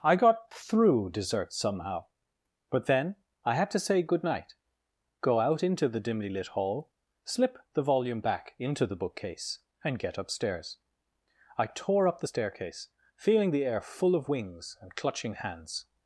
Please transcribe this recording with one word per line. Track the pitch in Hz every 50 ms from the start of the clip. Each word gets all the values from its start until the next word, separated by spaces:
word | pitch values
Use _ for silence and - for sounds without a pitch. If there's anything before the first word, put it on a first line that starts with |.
| -
I | 156 180
got | 185 240 226 226 226 - _
through | - - - - - 220 226 208 143 113 101 92
dessert | 90 107 95 - - 104 87 - -
somehow; | - - 107 101 90 85 98 92 82 - _ _ _ _ _ _ _ _ _ _ _ _ _
but | - 131 -
then | - 135 131 143 180 202 _ _ _ _ _ _
I | - 117
had | 147 196 196
to | - 196
say | - - 196 185
good | 170 - 175 170 175
night, | 170 139 87 - - - _ _ _ _ _ _ _ _ _ _ _ _ _
go | - 131 120 113
out | 113 139 160 156
into | 180 185 185 - 151
the | 127 110 113
dimly | 101 120 110 110 101 98
lit | 95 95 90
hall, | - - 101 98 95 104 139 160 _ _ _ _ _ _ _ _
slip | - - - 254 254 254 - _ _ _
the | 156 139
volume | 143 139 131 123 123 120 110
back | - 113 98 87 - - _
into | _ 120 135 147 - 131
the | 95 98
bookcase, | 85 - 90 _ - - 95 82 - - - - - _ _ _ _ -
and | 156 131 107
get | - 90 -
upstairs. | - 95 - - - - 104 92 85 - - - _ _ _ _ _ _ _ _ _ _ _ _ _ _ _ -
I | - 117
tore | 110 - - - - 196 202 190
up | 180 170 -
the | -
staircase, | 135 - 123 110 101 - - 95 85 - - - _ _ _ _ _ _
feeling | _ - 202 220 220 202 185
the | 147 139 139
air | 127 113 104
full | - - - - 185 180 180
of | 165 131 139
wings | 147 127 104 92 87 82 - - - _ 95
and | 92 -
clutching | - - 139 - - - 117 104
hands. | - - 101 87 82 80 - - - - _ _ _ _